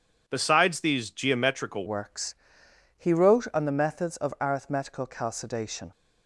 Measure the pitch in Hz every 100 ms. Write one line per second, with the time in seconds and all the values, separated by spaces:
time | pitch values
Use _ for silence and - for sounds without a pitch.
0 | _ _ _ 131 - 156 180 156 160 139
1 | 110 - 135 123 131 135 117 104 92 104
2 | 101 - - - _ _ - _ _ _
3 | 175 165 185 240 - 160 147 139 151 -
4 | 170 - 147 - 139 139 - 139 139 -
5 | 127 - 117 - 123 117 110 - 85 _
6 | _ _